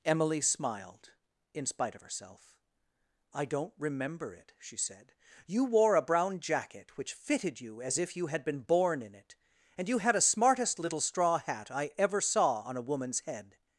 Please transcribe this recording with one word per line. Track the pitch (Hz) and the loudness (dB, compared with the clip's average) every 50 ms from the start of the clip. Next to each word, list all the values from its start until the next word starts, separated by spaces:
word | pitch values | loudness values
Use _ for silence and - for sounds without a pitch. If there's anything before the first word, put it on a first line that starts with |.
| _ | _
Emily | 160 160 160 160 156 160 151 | 2 2 2 2 0 0 0
smiled, | 139 - - - 147 123 110 101 95 90 90 _ - - _ _ _ _ _ _ _ _ _ | 0 -2 -2 0 -4 -4 -4 -6 -12 -16 -20 _ -20 -20 _ _ _ _ _ _ _ _ _
in | 151 139 | -6 -6
spite | - - - 127 110 - | -6 -4 -4 -4 -4 -4
of | - | -12
herself. | - - - - 101 92 95 - - - _ _ _ _ _ _ _ _ _ _ _ _ _ _ _ _ - | -16 -14 -14 -12 -12 -16 -20 -20 -20 -20 _ _ _ _ _ _ _ _ _ _ _ _ _ _ _ _ -6
"I | 143 147 | -6 -4
don't | 135 151 139 156 208 _ | -2 -2 -4 -4 -6 _
remember | - 147 151 143 135 131 143 165 165 160 113 90 | -6 -4 -4 -2 -2 -4 -6 -6 -8 -10 -10 -10
it," | 87 _ - _ _ | -14 _ -20 _ _
she | - - 120 | -20 -14 -6
said. | 104 - - 98 98 120 _ _ _ _ - - - - | -6 -6 -6 -8 -14 -20 _ _ _ _ -20 -20 -20 -10
"You | - 180 233 269 | -4 0 0 0
wore | 254 226 214 220 220 202 | 4 6 6 6 8 6
a | 165 | 4
brown | 147 156 165 170 175 196 190 175 | 4 4 2 2 2 0 -2 -6
jacket | - - 156 135 107 - - 101 95 - - | -2 -2 -2 -2 -2 -6 -16 -20 -20 -14 -10
which | - 135 - - | -10 -10 -10 -10
fitted | - - - 294 - - 170 120 - | -14 -2 -2 -2 0 0 -4 -4 -6
you | 127 113 107 113 | -14 -12 -12 -8
as | 123 131 123 | -6 -4 -2
if | 147 175 170 - | -2 -2 -4 -4
you | 180 175 | -6 -4
had | 147 151 156 127 | -2 -4 -2 -2
been | 156 143 139 | -2 -4 -4
born | 113 - 165 175 185 180 165 139 | 2 2 4 4 4 2 0 -2
in | 117 104 101 | -6 -10 -14
it | 98 _ _ - _ _ _ _ _ _ _ _ - | -20 _ _ -20 _ _ _ _ _ _ _ _ -6
and | 185 | -2
you | 190 254 226 | 0 0 2
had | 175 240 226 | 2 2 2
a | 190 | 4
smartest | - - - 214 226 262 262 247 240 - - | 4 2 4 6 6 6 6 4 0 -2 -2
little | - 160 165 160 151 | -2 -2 -2 -2 -2
straw | - - - 185 175 170 170 | -2 -2 0 2 2 4 2
hat | 151 - - 131 107 104 - | 2 0 -4 -6 -6 -8 -6
I | 123 139 147 143 - | -4 -4 -4 -4 0
ever | - 196 190 202 202 | 0 0 2 2 0
saw | - - - 220 180 147 120 107 104 | 0 2 2 4 4 4 2 0 -4
on | 127 127 | -6 -6
a | 127 | -6
woman's | 120 123 147 139 127 127 120 - | -2 -2 -2 -2 -2 -4 -6 -6
head. | - 160 139 107 101 101 - _ _ _ _ | -6 -6 -8 -8 -10 -14 -20 _ _ _ _